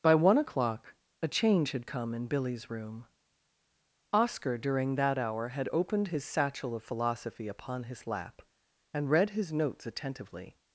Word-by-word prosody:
By 160 -1 +10
one 185 - +8
o'clock 125 - -1 0.3
a 160 - +1
change 180 - +4
had 125 -3 -4
come 120 -4 -4
in 120 +1 -4
Billy's 125 -4 -2
room. 110 0 -9 1.1
Oscar 210 - +3
during 135 +1 0
that 140 0 +3
hour 115 -1 -2
had 135 +1 -3
opened 200 +5 +1
his 155 -6 -3
satchel 140 -4 -1
of 115 - -6
philosophy 120 -2 -3
upon 125 +5 -7
his 120 -1 -11
lap - - -6 0.5
and 145 -1 -2
read 170 +8 +5
his 200 -6 -3
notes 150 -6 -1
attentively. 135 +2 -8
135 Hz, 155 wpm, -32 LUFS, 120-155 Hz, 1.1 s, By